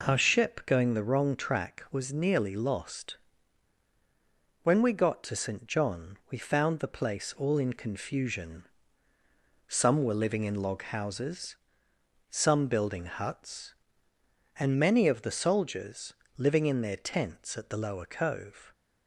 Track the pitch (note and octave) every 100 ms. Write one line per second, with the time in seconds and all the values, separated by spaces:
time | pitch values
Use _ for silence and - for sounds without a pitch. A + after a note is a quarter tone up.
0 | - C3+ - - A3+ - - C3 B2 A2
1 | G#2 C3+ C#3+ C3 - A#2 F2 - - C#3
2 | C3 C#3+ F3+ F3 G2+ G2 B2 G#2+ - -
3 | - - _ _ _ _ _ _ _ _
4 | _ _ _ _ _ _ E3 G3 A#3+ F#3+
5 | F3 - - G#2 - G#2 - D#3 C#3 F2
6 | E2 G2 _ A#2+ - D3 D3+ D#3+ - -
7 | A#2+ G2+ - - C#3 D3 B2+ A#2+ A#2 G2
8 | - C#3 B2+ G#2 E2 E2 - _ _ _
9 | _ _ _ _ _ _ _ - B2 D3+
10 | B2+ G#2 A2 A2 G#2 G#2 F#2+ F#2+ - A2
11 | G#2 G2+ C3+ F3 - - _ _ _ _
12 | _ _ _ - - D3 C3+ A#2 G#2 F#2+
13 | F2 - G2+ - - - - _ _ _
14 | _ _ _ _ _ - C#3 C3+ E3 A#3
15 | F3+ A2 A2 - E3+ G3+ E3 F#2+ G2+ -
16 | - - _ - C3+ D#3 D3+ C3 A2 G2
17 | - F3+ G#2 E2+ - - - G#2+ G#2+ F#2+
18 | E2+ - E3 G#2 G2+ - - _ _ _